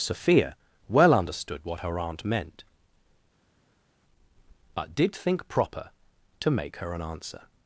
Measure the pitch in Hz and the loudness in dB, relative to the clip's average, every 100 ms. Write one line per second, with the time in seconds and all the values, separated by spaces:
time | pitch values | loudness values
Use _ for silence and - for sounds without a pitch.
0 | - - - 170 69 - _ _ - 117 | -4 -2 4 4 4 -8 _ _ 0 6
1 | 175 120 85 - - 78 82 85 87 85 | 8 6 2 -6 -8 -8 -6 -6 -4 -4
2 | 85 80 104 110 80 - - _ _ _ | -4 -4 -2 -2 -4 -16 -20 _ _ _
3 | _ _ _ _ _ _ _ _ _ _ | _ _ _ _ _ _ _ _ _ _
4 | _ _ _ _ _ - _ - 78 82 | _ _ _ _ _ -20 _ -10 -8 0
5 | 190 - 175 185 - - 107 - - _ | 0 0 -2 -2 0 0 0 -4 -14 _
6 | _ _ _ _ 156 123 73 - 85 85 | _ _ _ _ 0 0 -2 -8 -8 -6
7 | 80 80 - - - _ | -6 -8 -12 -16 -20 _